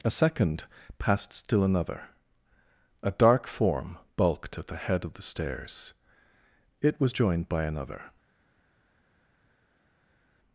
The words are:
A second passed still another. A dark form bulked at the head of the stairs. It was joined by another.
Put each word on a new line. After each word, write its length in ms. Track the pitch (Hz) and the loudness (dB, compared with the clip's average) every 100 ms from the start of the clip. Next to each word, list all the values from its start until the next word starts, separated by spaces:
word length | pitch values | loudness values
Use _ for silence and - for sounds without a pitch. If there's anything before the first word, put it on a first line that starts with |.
A 60 | - | 0
second 560 | - 160 - 90 78 - - - - | 2 2 2 0 0 -8 -20 -20 -6
passed 340 | - 101 - | 0 0 -2
still 320 | - - 107 | -8 0 2
another. 460 | 95 92 85 - - _ _ _ _ _ _ _ _ _ | 2 2 -2 -8 -14 _ _ _ _ _ _ _ _ _
A 80 | 101 | -6
dark 340 | - 117 127 | 6 6 6
form 540 | - - 104 69 - 87 _ | 0 0 0 0 -6 -14 _
bulked 420 | - 90 76 - - | 2 2 2 -8 -12
at 100 | - | -10
the 80 | |
head 300 | 82 - 92 | -10 -2 -2
of 80 | 82 | -4
the 80 | - | -8
stairs. 720 | - - 76 64 62 - - - _ _ _ _ _ _ _ _ | -8 -4 -4 -6 -8 -6 -8 -10 _ _ _ _ _ _ _ _
It 180 | 147 - | -2 2
was 140 | 131 | -2
joined 380 | - 110 85 82 | 2 2 2 0
by 160 | 82 | -2
another. 460 | 78 78 65 50 - _ _ _ _ _ _ _ _ _ _ _ _ _ _ _ _ _ _ _ _ _ _ _ _ | -2 -4 -8 -12 -16 _ _ _ _ _ _ _ _ _ _ _ _ _ _ _ _ _ _ _ _ _ _ _ _